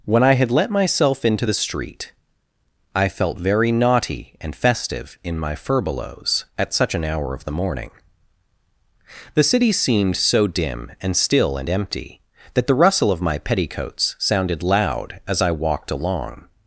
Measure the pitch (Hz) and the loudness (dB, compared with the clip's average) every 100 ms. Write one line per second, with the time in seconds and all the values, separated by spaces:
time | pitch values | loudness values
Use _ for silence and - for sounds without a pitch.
0 | - 113 127 131 123 127 233 202 - - | 2 4 6 4 4 2 2 0 0 2
1 | 147 135 120 107 113 104 - 73 60 - | 0 2 0 0 0 -2 -4 -6 -8 -10
2 | - _ _ _ _ _ _ _ _ 95 | -16 _ _ _ _ _ _ _ _ -2
3 | 95 - 90 76 87 104 117 117 120 123 | -2 0 -2 0 0 2 2 2 4 2
4 | - 62 - _ 78 - 123 120 - 64 | 0 -8 -10 _ -10 0 0 0 -4 -8
5 | 76 - 85 82 78 76 - 135 85 65 | -10 -12 -6 -4 -4 -6 -2 0 0 -4
6 | 57 62 - - - - 98 - 127 90 | -8 -8 -4 -4 -4 -6 -4 0 0 0
7 | 78 78 69 67 - 78 95 65 53 _ | -2 -2 -4 -6 -6 -4 -2 -4 -8 _
8 | _ _ _ _ _ _ _ _ _ _ | _ _ _ _ _ _ _ _ _ _
9 | _ - - - 147 247 233 - - 110 | _ -20 -2 0 2 4 2 2 2 2
10 | 95 90 - 117 104 87 78 60 58 - | 2 0 0 2 2 0 -4 -4 -10 -6
11 | 95 90 - 139 87 67 67 95 101 65 | -2 -2 2 2 2 -2 -2 -2 -2 -8
12 | - - _ _ - - 123 131 180 - | -10 -18 _ _ -2 -2 2 4 4 4
13 | 110 87 85 76 - 104 80 - 67 - | 0 2 0 -2 -2 -2 -2 -4 -8 -4
14 | - - - 101 90 80 90 98 92 58 | -6 -4 0 0 0 0 2 2 2 -4
15 | 50 - - 95 90 80 78 76 - 69 | -8 -12 -4 0 0 0 -2 -2 -4 -4
16 | 85 87 57 - - _ | -2 -2 -6 -10 -20 _